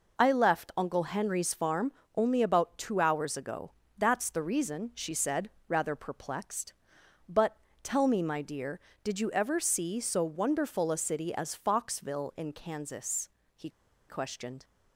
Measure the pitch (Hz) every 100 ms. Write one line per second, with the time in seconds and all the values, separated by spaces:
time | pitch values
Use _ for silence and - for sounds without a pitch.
0 | _ - 254 262 220 165 - - 180 175
1 | 160 202 214 180 175 - 160 160 262 -
2 | _ - 233 254 214 175 170 - - 196
3 | 165 156 151 - 127 110 - _ _ -
4 | 208 247 - 170 156 269 247 151 233 -
5 | - 160 - 143 202 _ _ 160 156 147
6 | - 139 - 139 - - - _ _ -
7 | - _ - 185 220 - _ _ - 262
8 | 277 214 165 147 143 147 131 170 - _
9 | 208 196 220 190 220 330 - - 170 220
10 | - 190 165 156 226 311 294 - 165 156
11 | - 156 165 - 156 - - 214 - -
12 | 135 143 139 - 156 147 165 151 147 127
13 | - - - _ _ _ 160 _ _ _
14 | _ - 135 - 123 131 - _ _